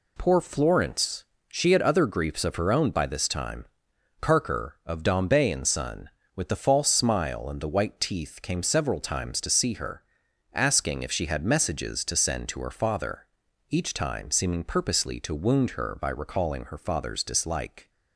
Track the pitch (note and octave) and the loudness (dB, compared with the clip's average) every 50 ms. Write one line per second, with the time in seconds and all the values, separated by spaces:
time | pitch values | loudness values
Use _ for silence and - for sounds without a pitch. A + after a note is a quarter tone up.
0 | _ _ _ - - F3+ F3+ F3 - - - - D3 D#3+ F3+ D3+ F2+ C2+ - - | _ _ _ -2 2 4 4 4 2 0 0 2 4 6 6 4 2 0 0 -2
1 | - - - - - _ _ _ _ _ - - - F3 F#3 F3+ - C#3 D3+ F#3 | -4 -4 -4 -12 -14 _ _ _ _ _ -6 0 4 4 4 6 4 4 4 4
2 | D#3+ G#2+ - F#2 D#2+ D#2 - - - E2+ - - E2 F#2 A2+ D3+ D#3+ A2+ D2+ - | 2 2 2 0 0 0 0 0 -2 -2 0 0 2 2 4 4 2 2 2 0
3 | D2 C2+ C#2+ D2 - - - D2+ B1+ A1+ A1+ A#1+ - - _ _ _ _ _ _ | 0 0 0 -2 -2 -2 -2 -4 -4 -6 -8 -10 -14 -18 _ _ _ _ _ _
4 | _ _ _ _ - - D#3+ D#3 - - C#2 A#1 A1+ C#2+ - _ _ - E2+ D#2+ | _ _ _ _ 2 4 4 2 4 0 -4 -4 -4 -8 -14 _ _ -8 -6 0
5 | D#2+ G2+ F#2 F#2 F#2+ F2+ C3 D3 C#3+ G#2+ D#2 C2+ C2 - - - C2 A#1 G#1+ G1+ | 0 2 2 2 4 4 4 4 4 2 0 -2 -2 -2 -2 -2 -4 -6 -8 -10
6 | G1+ - _ _ _ _ _ - F2+ - G#2 - - C#3 C3+ C#3+ C#3+ - - - | -14 -18 _ _ _ _ _ -8 -4 -4 -4 0 4 4 4 4 4 2 2 2
7 | - A#2 A2 F#2+ D#2+ C#2 A#1+ A1+ A#1 C#2 C#2+ C#2+ D2+ D#2 D2+ G2 G#2+ - _ _ | 2 2 2 2 0 -2 -4 -6 -6 -8 -6 -6 -6 0 2 0 0 0 _ _
8 | - - G#2 F2 D#2 - - - - - F#2 F2+ F2 - - D#3+ D#3 C#3 G2 D2 | -6 -4 -2 -4 -6 -6 -10 -14 -6 -4 -4 -2 0 2 2 2 2 2 -2 -2
9 | - - - - A#2+ A#1+ - - - - - - - B2 G#2 - - - - - | -2 -4 -4 -4 -6 -4 -6 -6 -2 0 2 2 2 0 -2 -4 -6 -8 -8 -12
10 | _ _ _ _ _ _ _ _ _ _ - - B2 C#3+ - - - - C#2+ C2+ | _ _ _ _ _ _ _ _ _ _ -2 0 2 4 2 2 0 0 -4 -4
11 | B1+ C2 - - F2+ D2 D#2+ D2 D#2 G#2 C#3+ D#3 - - D#2+ C2 B1 A1 A1 - | -4 -4 -2 -2 -2 -2 -2 -2 2 2 2 2 2 0 -2 -4 -6 -6 -6 -4
12 | - - - - - - C2 B1 A#1+ - - C2+ B1+ B1+ - - A2+ A2 G#2+ - | -4 -2 0 0 2 2 0 -2 -4 -6 -6 -6 -8 -8 -2 0 0 0 0 0
13 | - G#1+ - - _ _ _ _ _ _ _ _ _ _ - F3+ - - - - | -4 -6 -8 -10 _ _ _ _ _ _ _ _ _ _ -2 -2 0 -2 -4 -2
14 | E2+ C2 A1+ G#1 G1+ - - - G2 F#2 F2 E2+ E2+ - - F#3 F3 - F2 - | -2 -2 -2 -6 -4 0 0 2 2 2 0 0 -2 0 -2 0 0 2 0 0
15 | - C2 B1 A#1 - - D#2+ D2 E2+ A2+ C3+ C#3 C3 - - - A1+ G#1 G1+ - | 0 -2 -6 -8 -4 -4 -4 0 2 4 4 4 4 2 0 -4 -4 -4 -4 -4
16 | - C#2 C2 C2 - - - F#2+ F2+ D#2 C#2+ B1+ A#1+ - D2 C#2+ _ F2+ E2+ D2+ | -4 -4 -2 -4 -6 -2 -2 0 0 0 -2 -6 -6 -10 -12 -8 _ -2 -2 -2
17 | B1+ A#1+ G#1+ - - - A#1 - - D#2+ E2 D2 A#1 - _ - - _ _ _ | -2 -4 -6 -6 -6 -2 -2 -2 -2 0 -4 -4 -4 -6 _ -20 -20 _ _ _
18 | _ _ _ | _ _ _